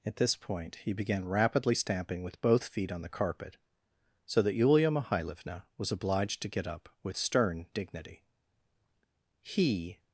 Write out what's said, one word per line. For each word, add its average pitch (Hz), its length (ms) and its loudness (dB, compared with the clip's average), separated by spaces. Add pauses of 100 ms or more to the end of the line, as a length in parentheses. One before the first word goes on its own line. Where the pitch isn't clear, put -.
At 107 100 -4
this - 200 2
point - 420 -8
he - 160 -4
began 98 340 -2
rapidly 113 480 4
stamping 90 480 -4
with - 180 -10
both 120 260 4
feet 95 240 -4
on 87 100 -6
the 82 80 -10
carpet, - 480 -4 (680)
so - 160 2
that 101 140 0
Yulia 151 340 6
Mihailovna 90 760 -4 (140)
was 104 140 -4
obliged 98 500 -2
to 101 80 -8
get 95 180 -4
up 85 220 -10 (140)
with 95 140 -6
stern 87 580 0
dignity. 82 500 -8 (1160)
He 98 600 0 (140)